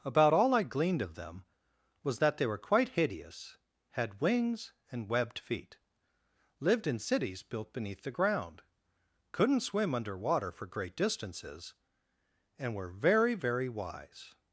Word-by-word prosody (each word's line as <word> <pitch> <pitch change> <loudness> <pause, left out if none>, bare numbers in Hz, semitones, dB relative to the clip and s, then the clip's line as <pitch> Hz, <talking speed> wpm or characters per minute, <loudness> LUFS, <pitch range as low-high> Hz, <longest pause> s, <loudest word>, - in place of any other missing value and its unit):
About 155 -1 +6
all 235 +10 +6
I 235 - +6
gleaned 165 +1 0
of 85 -6 -6
them 85 +3 -12 0.6
was 135 -4 -2
that 150 -1 +4
they - - +2
were 105 -3 -2
quite 225 - +3
hideous, 165 - -3 0.3
had 115 -4 -4
wings, 235 -1 +1 0.2
and 115 -4 -7
webbed 120 0 0
feet; - - -7 0.8
lived 200 - +3
in 125 -6 0
cities 95 -3 -1
built 110 -1 -8
beneath 100 -5 -7
the 135 - -6
ground; 195 +10 0 0.7
couldn't 270 -2 +4
swim 205 - 0
under 110 -5 -4
water - - 0
for - - -11
great - - -7
distances, - - -4 0.8
and 120 -2 -4
were 95 -3 -7
very, 220 - +5
very 125 - -1
wise. 105 -6 -10
130 Hz, 150 wpm, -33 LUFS, -, 0.8 s, About